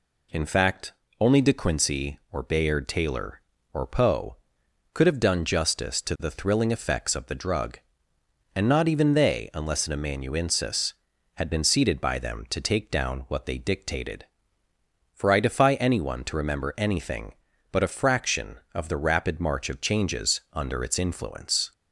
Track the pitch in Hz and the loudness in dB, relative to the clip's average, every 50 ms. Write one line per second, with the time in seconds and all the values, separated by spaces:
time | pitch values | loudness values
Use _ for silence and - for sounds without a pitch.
0 | _ _ _ _ _ _ - 82 76 - - 95 95 95 - - - - _ _ | _ _ _ _ _ _ -4 -4 -4 2 2 4 4 4 0 -4 -16 -18 _ _
1 | _ _ _ _ 107 120 139 143 131 139 131 - - 95 80 73 - - 73 69 | _ _ _ _ 4 6 6 6 6 4 2 2 0 0 0 2 0 0 0 -2
2 | 69 71 71 _ _ _ - 71 69 _ 80 80 80 78 76 73 69 - - 85 | -4 -6 -8 _ _ _ -8 -8 -4 _ 0 2 2 2 0 0 -2 -2 -2 -2
3 | 82 76 65 60 50 50 - - _ _ _ _ _ _ - - 65 - - - | -2 0 -2 -4 -6 -8 -12 -18 _ _ _ _ _ _ -6 -6 -6 -4 0 2
4 | 123 110 82 57 50 55 - _ _ _ _ _ _ _ _ _ _ _ _ - | 2 4 2 0 -4 -10 -14 _ _ _ _ _ _ _ _ _ _ _ _ 6
5 | 160 175 156 123 113 101 92 87 82 - - 85 80 - - - 60 58 - - | 6 6 6 6 4 4 4 2 0 0 0 2 2 0 -2 -2 -6 -6 -6 -6
6 | - - - - 85 76 - - - 98 104 110 117 113 117 - - - 67 - | -4 -4 -6 -4 -4 -6 -6 -2 0 2 2 2 2 0 0 -2 0 -2 -2 -2
7 | - - - 67 64 - 67 65 - 92 87 71 57 - - - _ _ _ _ | -2 -4 -4 -4 -4 -6 -8 -6 -4 -2 -2 -2 -2 -4 -8 -16 _ _ _ _
8 | _ _ _ _ _ _ _ _ _ _ _ 95 101 117 139 156 165 160 160 143 | _ _ _ _ _ _ _ _ _ _ _ 0 2 4 4 4 4 2 4 4
9 | 156 147 143 151 147 107 65 57 53 - - 82 76 78 76 - - - 76 71 | 4 4 6 6 4 4 2 0 -6 -8 -6 -6 -2 -2 -2 -2 -2 -2 -2 -2
10 | 76 73 69 67 67 65 71 82 85 82 - - 71 57 - - - - - _ | -2 -4 -4 -4 -6 -4 -2 -2 -2 0 -2 -2 -2 -4 -4 -4 -4 -4 -6 _
11 | _ _ _ _ _ _ _ - 82 78 80 78 78 - - 139 139 107 76 67 | _ _ _ _ _ _ _ -6 -4 -2 0 0 2 2 4 4 4 2 2 2
12 | - 67 64 64 60 58 57 55 55 - - - - - 104 110 - _ - 78 | -2 -2 -2 -2 -4 -6 -8 -8 -8 -8 -8 -6 -2 0 0 -2 0 _ -2 0
13 | 65 64 65 67 65 _ 73 69 - - 64 64 64 95 95 - _ - - 65 | 0 0 -4 -6 -6 _ -6 -4 -4 -6 -8 -4 -2 -2 -4 -2 _ -8 -6 -6
14 | 62 - - - - _ _ _ _ _ _ _ _ _ _ _ _ _ _ _ | -6 -8 -10 -12 -16 _ _ _ _ _ _ _ _ _ _ _ _ _ _ _
15 | _ _ _ - - 98 98 104 107 113 - - 135 135 139 - 123 127 127 104 | _ _ _ 0 4 4 4 6 4 2 2 4 4 4 4 2 2 2 2 2
16 | 76 67 64 62 65 - - 80 73 76 73 69 65 69 - - 104 104 101 82 | 0 -2 -4 -6 -6 -4 -4 -2 -2 -2 -2 -2 -4 -6 -4 -2 -2 0 0 -2
17 | - - 65 53 55 52 - _ _ _ _ _ _ _ - 95 87 - - - | -2 -4 -6 -6 -8 -12 -16 _ _ _ _ _ _ _ 0 0 0 0 -2 0
18 | - 135 127 120 - - - - 53 52 - - _ _ _ 95 78 78 85 73 | 2 2 2 2 0 -4 -4 -4 -6 -10 -14 -20 _ _ _ -8 -4 -4 -4 -2
19 | 73 78 80 82 - - 76 76 85 78 71 65 - - 65 - - - 107 107 | 0 2 0 2 0 -2 -4 -2 -2 -2 -2 -2 -4 -8 -8 -6 -2 -2 0 0
20 | 104 78 73 58 53 - - - _ _ _ 80 71 64 64 64 64 - - - | 0 0 -2 -2 -2 -2 -2 -2 _ _ _ -6 -4 -4 -4 -4 -2 -2 -2 -2
21 | 92 90 85 - - - - - - - - - - - _ _ _ _ | -2 -2 -2 -4 -8 -10 -10 -14 -6 -4 -2 -2 -2 -4 _ _ _ _